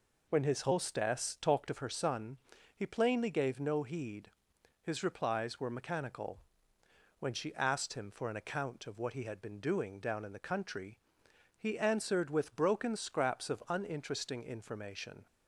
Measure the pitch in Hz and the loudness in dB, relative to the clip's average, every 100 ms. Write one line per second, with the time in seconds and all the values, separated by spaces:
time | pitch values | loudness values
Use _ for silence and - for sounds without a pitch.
0 | _ _ _ 156 143 131 - 180 - - | _ _ _ 4 4 2 4 2 2 0
1 | 107 123 - - 165 139 - 135 123 - | 0 0 -2 0 2 2 2 -4 -4 0
2 | 170 120 110 135 _ - - _ 190 - | 0 0 -6 -12 _ -20 -20 _ -4 4
3 | 233 247 233 160 135 123 143 151 135 165 | 4 4 2 4 2 2 0 0 0 -4
4 | 123 104 - _ _ _ _ _ - 156 | -4 -6 -12 _ _ _ _ _ -6 -2
5 | 170 - 127 113 117 - 127 120 - 170 | -2 2 2 2 0 -2 -4 -4 -4 -4
6 | 127 - 107 95 - _ _ _ _ _ | -4 -6 -6 -8 -16 _ _ _ _ _
7 | _ _ 139 117 147 - 135 139 - 127 | _ _ -2 -2 -6 2 2 2 -2 -6
8 | 101 - 120 107 - 151 135 120 - 104 | -8 -4 -4 -2 -4 -2 -2 -6 -12 -4
9 | 120 127 110 101 113 104 135 190 104 98 | -2 -2 -6 -6 -8 -4 0 0 0 -2
10 | 117 107 107 98 - 196 185 101 95 113 | -2 -2 -4 -10 -4 -4 -2 -6 -8 -14
11 | _ _ _ _ _ _ 220 - 214 220 | _ _ _ _ _ _ -4 2 2 2
12 | - 190 151 151 143 - 170 214 240 220 | 2 2 4 2 0 4 4 4 2 -2
13 | - - 131 - - 123 - 175 190 151 | -2 2 2 2 -2 -4 0 -2 0 -4
14 | - 139 - 127 120 117 - 107 104 98 | -2 -4 -2 -6 -6 -8 -6 -8 -6 -8
15 | - 95 - _ | -10 -12 -20 _